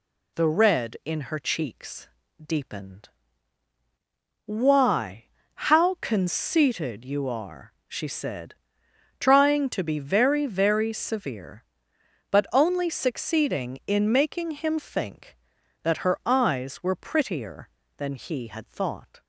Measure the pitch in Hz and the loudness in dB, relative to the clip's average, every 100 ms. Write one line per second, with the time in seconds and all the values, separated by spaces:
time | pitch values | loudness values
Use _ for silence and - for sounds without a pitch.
0 | _ _ _ - 165 165 220 143 117 - | _ _ _ -2 0 4 4 4 -2 -8
1 | - 160 131 151 - - 147 - - - | -6 -6 -4 -6 -4 -4 -4 -6 -16 -16
2 | - _ _ _ 156 156 - 101 98 95 | -18 _ _ _ -4 -4 -4 -10 -12 -16
3 | - _ _ _ _ _ _ _ _ _ | -20 _ _ _ _ _ _ _ _ _
4 | _ _ _ _ - 214 262 277 247 147 | _ _ _ _ -8 2 6 6 6 2
5 | 101 107 _ _ _ - - 311 359 370 | -2 -10 _ _ _ -8 4 6 4 0
6 | - 208 180 - - 330 285 226 139 110 | -2 0 0 -2 -2 2 2 2 -6 -6
7 | 127 143 135 113 98 73 - _ _ - | -6 -4 -2 -4 -6 -12 -16 _ _ -8
8 | 147 - 135 98 85 - _ _ _ _ | -8 -6 -6 -6 -10 -16 _ _ _ _
9 | _ _ - 277 285 294 277 - 160 151 | _ _ 6 6 6 2 0 -2 -2 -4
10 | 139 196 254 294 294 185 202 214 220 220 | 0 2 2 2 -2 0 2 2 -2 -4
11 | - 214 147 107 76 110 _ _ _ _ | -6 -6 -6 -8 -12 -16 _ _ _ _
12 | _ _ _ 202 202 262 330 359 349 - | _ _ _ 2 4 2 4 2 -2 -2
13 | 254 - - 320 294 156 123 131 - 208 | -4 -4 -2 0 2 0 -4 -8 -2 0
14 | 208 247 302 - 339 294 311 311 - 185 | 2 2 2 -2 -6 -4 -2 -2 -2 -4
15 | 107 - - _ _ _ _ _ 165 160 | -4 -10 -20 _ _ _ _ _ -2 0
16 | 185 - - 262 214 131 131 - 185 185 | 0 -2 0 2 2 0 -6 -6 -4 -4
17 | - 311 - 156 104 78 - _ _ _ | -2 -2 0 -4 -6 -12 -16 _ _ _
18 | 143 135 - 147 117 110 - - 185 98 | -6 -6 -6 -6 -6 -10 -14 -4 -4 -4
19 | - - | -14 -20